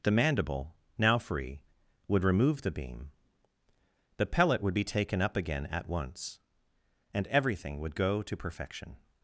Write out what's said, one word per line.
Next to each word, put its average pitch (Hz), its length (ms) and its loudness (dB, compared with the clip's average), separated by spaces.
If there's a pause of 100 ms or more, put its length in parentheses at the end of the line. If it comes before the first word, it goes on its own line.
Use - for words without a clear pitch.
The 104 80 4
mandible, 95 640 2 (220)
now 113 220 6
free, 69 440 -6 (460)
would 95 160 4
remove 117 380 4
the 98 80 0
beam; 67 420 -10 (1040)
the 104 100 0
pellet 160 360 4
would 98 120 0
be 101 100 2
taken 101 360 -2
up 98 160 0
again 80 300 -2
at 78 220 -6
once; 80 520 -8 (720)
and 101 160 -2
everything 104 520 -2
would 78 140 -6
go 98 280 0
to 101 140 -8
perfection. - 600 -10 (280)